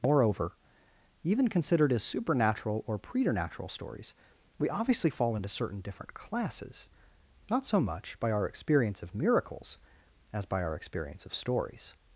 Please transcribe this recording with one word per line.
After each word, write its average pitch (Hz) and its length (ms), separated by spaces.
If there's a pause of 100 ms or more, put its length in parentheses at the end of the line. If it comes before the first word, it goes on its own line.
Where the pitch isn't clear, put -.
Moreover, 113 540 (640)
even 226 240
considered 156 460
as 113 100
supernatural 113 840
or 110 100
preternatural 107 720
stories, - 460 (440)
we 147 100
obviously 214 420
fall 117 260
into 98 140
certain 101 320
different - 340
classes, - 760 (600)
not 262 160
so 196 160
much 85 380
by 113 120
our 104 160
experience 127 560
of 87 120
miracles - 640 (540)
as 104 120
by 95 180
our 80 120
experience 78 500
of - 80
stories. - 600 (240)